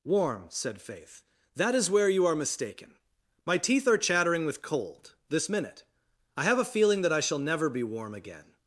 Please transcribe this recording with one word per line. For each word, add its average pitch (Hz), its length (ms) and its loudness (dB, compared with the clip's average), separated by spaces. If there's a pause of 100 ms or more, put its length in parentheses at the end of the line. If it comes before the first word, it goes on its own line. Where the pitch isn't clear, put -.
"Warm!" 139 460 -2
said 107 320 -8
Faith. - 400 -18 (340)
"That 220 200 0
is 196 160 2
where 202 180 6
you 190 160 4
are 170 80 4
mistaken. 135 640 -6 (500)
My 175 140 0
teeth 262 280 2
are 220 120 4
chattering 170 480 2
with - 160 -6
cold, 104 500 -6 (160)
this 156 220 -2
minute; 180 360 -6 (500)
I 135 80 -4
have 240 160 4
a - 140 -4
feeling 208 280 4
that 165 120 2
I 156 60 2
shall 147 200 -2
never 156 280 0
be 123 140 -2
warm 110 320 -6
again." 85 300 -16 (240)